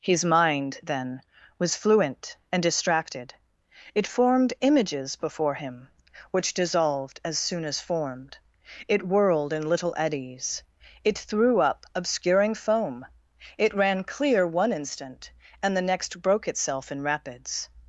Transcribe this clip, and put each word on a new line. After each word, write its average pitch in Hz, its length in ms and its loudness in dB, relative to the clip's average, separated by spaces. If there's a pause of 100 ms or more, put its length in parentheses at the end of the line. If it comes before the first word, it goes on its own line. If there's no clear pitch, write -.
His 180 220 2
mind, 156 560 2
then, 131 400 -6 (380)
was 175 160 0
fluent 202 600 0 (160)
and 180 120 0
distracted; 160 720 -2 (580)
it 208 140 0
formed 247 440 4 (100)
images 202 540 2
before 151 380 -2
him, 131 360 -10 (420)
which - 240 -2
dissolved 160 680 0
as 160 140 -4
soon 170 280 -4
as 143 140 -4
formed; 139 600 -6 (480)
it 208 200 0
whirled 175 460 2
in 156 160 -4
little 170 260 0
eddies; 139 680 -4 (400)
it 214 160 0
threw 220 420 2
up 143 320 0
obscuring 190 640 0
foam; 196 500 -2 (540)
it 208 160 2
ran 196 280 2
clear 226 440 2
one 180 260 0
instant, 139 560 -10 (320)
and 196 140 0
the 185 60 2
next 185 400 -4
broke 202 260 2
itself 139 440 -4
in 139 100 -8
rapids. 143 640 -6 (220)